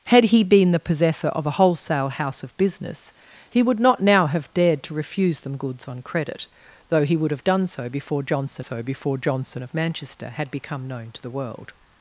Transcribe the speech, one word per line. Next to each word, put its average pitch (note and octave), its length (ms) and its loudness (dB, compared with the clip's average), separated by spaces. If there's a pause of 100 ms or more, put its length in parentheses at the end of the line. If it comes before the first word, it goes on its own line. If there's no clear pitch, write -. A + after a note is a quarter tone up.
Had A#3+ 200 6
he A3 180 6
been F#3 280 6
the E3+ 80 2
possessor D#3+ 500 0
of D3+ 160 -4
a D3 60 0
wholesale D#3 580 2
house C3+ 340 -6
of C3 140 -16
business, - 560 -4 (360)
he B3 140 2
would A#3 160 2
not B3 220 4
now F#3+ 260 6
have D3 260 -4
dared E3+ 300 2
to - 100 -12
refuse D#3 480 -2
them C#3 160 -8
goods C3 300 -8
on B2 140 -10
credit, - 460 -6 (420)
though D#3 160 4
he D3+ 100 2
would D#3 160 0
have C#3+ 120 -6
done F#3+ 240 2
so B2 200 -8
before C#3 360 -4
Johnson C3+ 420 -4
so A#2+ 200 -8
before C3+ 380 -4
Johnson C3 440 -4
of B2 120 -12
Manchester D#3+ 560 -6
had B2+ 220 -8
become C3+ 360 -10
known A#2 260 -10
to - 80 -18
the B2+ 80 -12
world. B2+ 440 -10 (280)